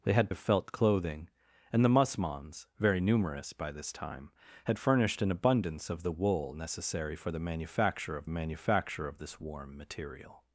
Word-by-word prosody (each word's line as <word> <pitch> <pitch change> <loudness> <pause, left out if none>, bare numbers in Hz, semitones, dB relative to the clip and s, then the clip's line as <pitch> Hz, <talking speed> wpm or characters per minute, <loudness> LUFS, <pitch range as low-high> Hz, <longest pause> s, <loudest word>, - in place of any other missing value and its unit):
They - - +3
had - - +4
of - - -6
felt - - +1
clothing, 85 -7 +1 0.4
and 115 +1 +5
the 120 - +7
musmons, 95 - +1
very 105 -4 +4
numerous 90 -8 +1
by 75 - -6
this 75 0 -7
time, 70 +3 -10 0.3
had 115 -2 0
furnished 120 -7 +3
an 95 -2 +2
abundance 90 -5 +1
of 85 0 -6
the 90 - -1
wool 90 -3 0
necessary 80 -1 -4
for 85 - -6
the 80 - -5
manufacture 80 -1 -1
of - - -10
manufacture 80 -1 -1
of - - -10
this - - -12
warm 70 -3 -11
material. 75 - -12
85 Hz, 170 wpm, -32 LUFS, 75-105 Hz, 0.4 s, the